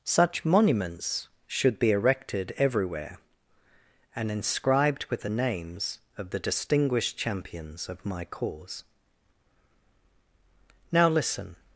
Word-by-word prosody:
Such 175 Hz, -1 st, +3 dB
monuments 120 Hz, -, +2 dB, 0.2 s
should 130 Hz, -5 st, +2 dB
be 115 Hz, 0 st, +4 dB
erected 105 Hz, -3 st, +1 dB
everywhere 100 Hz, -, -1 dB, 1.0 s
and 110 Hz, -2 st, -3 dB
inscribed 135 Hz, +7 st, +2 dB
with 120 Hz, -, -5 dB
the 105 Hz, -, -5 dB
names 105 Hz, -7 st, -3 dB, 0.2 s
of 95 Hz, -, -8 dB
the -, -, -3 dB
distinguished 140 Hz, -5 st, +1 dB
champions 85 Hz, -7 st, -6 dB
of 90 Hz, +1 st, -10 dB
my 95 Hz, -4 st, -5 dB
cause. 75 Hz, -2 st, -7 dB, 2.1 s
Now, 170 Hz, 0 st, +7 dB
listen 100 Hz, -, -1 dB
110 Hz, 100 wpm, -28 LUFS, 90-135 Hz, 2.1 s, Now